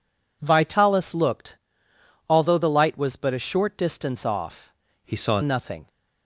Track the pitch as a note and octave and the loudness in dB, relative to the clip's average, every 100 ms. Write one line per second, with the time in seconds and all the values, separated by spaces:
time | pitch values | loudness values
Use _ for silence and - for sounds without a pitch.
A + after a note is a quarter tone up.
0 | _ _ _ _ D3 D#3+ D#3+ - G3+ G3 | _ _ _ _ 2 2 2 2 2 2
1 | - E3 D3+ - - - _ _ _ _ | -2 -2 0 -2 -12 -20 _ _ _ _
2 | _ _ - D#3+ D#3 F3 D#3+ D3 D#3 - | _ _ 2 2 4 2 2 2 2 0
3 | C#3 - C#3 B2+ - F#3 G3+ - F3 - | -6 -2 -4 -4 -4 -2 -2 -2 -6 -4
4 | D3 B2 A#2 G2+ D#2+ - _ _ _ _ | -6 -4 -4 -4 -6 -14 _ _ _ _
5 | _ A2 - G#2 C#3+ B2+ - E2 - _ | _ -6 -2 0 0 -2 -4 -14 -14 _
6 | _ _ | _ _